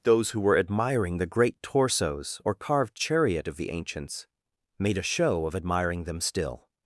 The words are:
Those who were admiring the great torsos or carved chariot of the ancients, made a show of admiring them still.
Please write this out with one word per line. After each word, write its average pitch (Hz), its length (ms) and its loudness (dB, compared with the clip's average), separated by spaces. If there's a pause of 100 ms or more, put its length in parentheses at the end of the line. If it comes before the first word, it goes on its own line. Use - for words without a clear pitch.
Those 113 280 4
who 110 100 -2
were 98 160 6
admiring 101 600 0
the 87 100 0
great 120 340 2
torsos 87 800 0
or 104 120 0
carved 139 400 -2
chariot 120 520 0
of 80 100 -6
the - 120 -4
ancients, 78 560 -8 (540)
made 98 180 0
a 87 60 -4
show 98 420 0
of 78 100 -4
admiring 87 500 -2
them 82 140 -6
still. 73 480 -4 (180)